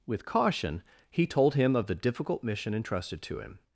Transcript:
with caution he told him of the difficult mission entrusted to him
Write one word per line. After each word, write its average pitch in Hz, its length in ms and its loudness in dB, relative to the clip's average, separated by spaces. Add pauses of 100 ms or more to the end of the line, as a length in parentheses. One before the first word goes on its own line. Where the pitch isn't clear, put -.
with 107 180 -4
caution 185 560 0 (300)
he 170 160 2
told 139 280 4
him 131 200 4
of 113 120 2
the 95 80 0
difficult - 480 -2
mission 107 300 -4
entrusted 98 500 -4
to - 160 -8
him 71 200 -14 (160)